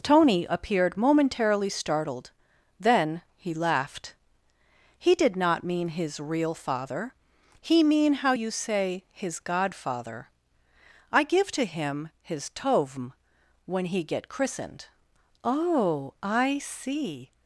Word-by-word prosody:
Tony 285 - +7
appeared 180 +1 0
momentarily 230 -6 +4
startled; 150 -8 -3 0.5
then 180 -7 +3
he 175 -3 -7
laughed. 165 0 -2 0.8
'He 355 - +5
did 290 - +3
not 175 -3 +1
mean 175 0 -3
his 160 -3 -5
real 160 +2 -3
father; 140 - -5 0.5
he 325 0 +5
mean 300 -1 +5
how 270 -1 +3
you 225 -3 -1
say 195 -4 -2
his 180 -5 -7
godfather. 130 -11 -4 0.8
I 295 - +6
give 365 +6 +2
to 270 -4 0
him 155 -4 -5
his 160 -6 -7
tovm 135 - -1 0.5
when 185 +1 -3
he 180 -2 -2
get 155 - -5
christened.' 270 -1 -5 0.6
'Oh, 235 - +1
I 250 +7 +1
see!' 260 - -6
185 Hz, 115 wpm, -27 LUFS, 160-260 Hz, 0.8 s, Tony